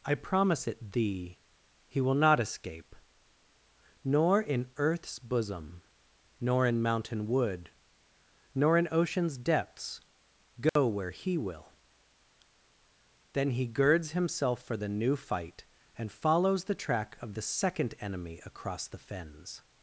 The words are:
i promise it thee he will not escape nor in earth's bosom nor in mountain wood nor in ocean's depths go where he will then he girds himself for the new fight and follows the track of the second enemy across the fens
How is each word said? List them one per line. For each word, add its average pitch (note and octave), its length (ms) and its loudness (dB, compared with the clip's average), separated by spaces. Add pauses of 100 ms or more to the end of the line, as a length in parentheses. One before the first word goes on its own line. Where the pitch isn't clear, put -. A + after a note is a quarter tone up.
i D3 120 0
promise F#3+ 520 0
it G#2+ 260 -8
thee F#2+ 440 0 (500)
he C#3 140 -2
will C3 140 2
not D3+ 240 6
escape E2+ 560 -8 (1080)
nor D#3+ 380 4
in B2+ 360 -2
earth's D#3+ 420 -2
bosom G2 640 -4 (560)
nor B2+ 260 2
in A#2 160 2
mountain A2+ 460 -2
wood G#2+ 420 0 (840)
nor D3+ 220 4
in E3+ 160 4
ocean's E3 440 0
depths B2 640 -2 (600)
go C#3+ 260 4
where G2+ 240 -2
he F3+ 260 -2
will F#2 360 -6 (1600)
then C#3 180 0
he B2 160 0
girds D3 460 4
himself D#3 500 0
for A#2 140 -4
the G#2 120 -4
new A2+ 280 2
fight - 480 -6 (320)
and A2 160 -6
follows F3+ 520 2
the - 140 -4
track A2 420 -2
of G#2+ 140 -10
the G#2+ 60 -6
second - 580 -2
enemy F2+ 460 -8
across - 420 -8
the - 120 -14
fens E2 640 -12 (200)